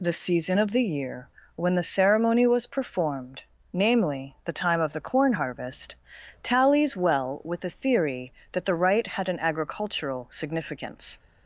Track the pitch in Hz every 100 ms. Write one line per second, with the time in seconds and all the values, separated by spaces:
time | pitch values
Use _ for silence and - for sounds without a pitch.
0 | 175 165 - 170 160 185 208 233 233 147
1 | 131 123 127 - - - 175 180 170 -
2 | 190 214 226 233 247 240 - - 254 -
3 | 160 139 127 135 - _ _ 180 214 240
4 | 170 135 135 - - 160 180 170 156 156
5 | - 262 269 190 131 123 127 135 - -
6 | _ - - - - 247 269 294 294 190
7 | 180 139 131 143 160 175 180 - 269 233
8 | 151 127 127 - - 185 180 170 180 208
9 | - - 185 175 165 156 151 - 214 -
10 | 147 127 120 - 147 160 - 135 120 -
11 | - - _ _